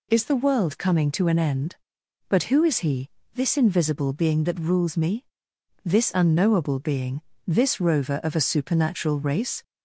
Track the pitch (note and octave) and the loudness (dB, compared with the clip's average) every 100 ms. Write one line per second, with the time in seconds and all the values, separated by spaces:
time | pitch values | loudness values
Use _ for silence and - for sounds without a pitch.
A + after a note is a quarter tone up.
0 | _ A3+ - C4+ C#4 C4 E3+ - F#3+ E3+ | _ 0 2 0 2 0 0 -2 0 2
1 | D3 - E3+ E3 D#3 C3+ D3 - _ _ | 0 0 0 2 0 -2 -4 -10 _ _
2 | _ _ _ F#3 - C#4+ E4 - D#3+ C3 | _ _ _ -2 2 2 2 0 -2 -2
3 | C3+ - _ - C4 - A#3 F3 D#3 C#3+ | -6 -16 _ -6 -2 2 2 2 0 0
4 | C#3 C#3+ E3 D#3 D#3 E3+ D#3+ F3+ F3 - | -2 0 0 2 0 -2 0 0 0 0
5 | D#3 A3 _ _ _ _ _ _ F3 G3+ | -2 -4 _ _ _ _ _ _ 0 0
6 | - F#3 F3 D#3+ G#3 G#3 C#3+ C3+ D3 C3+ | 0 0 2 4 4 2 0 -4 -2 -4
7 | B2+ C3+ - - - E3+ C4 - F3 D3+ | -4 -6 -10 -12 -2 0 0 0 0 0
8 | C3+ C#3 D#3+ D#3+ - D#3 - E3 D#3 - | 0 -2 -2 -2 0 -2 0 0 0 -2
9 | D#3 D3 C#3+ D3+ B3+ - _ _ | -2 -2 -2 -2 -4 -10 _ _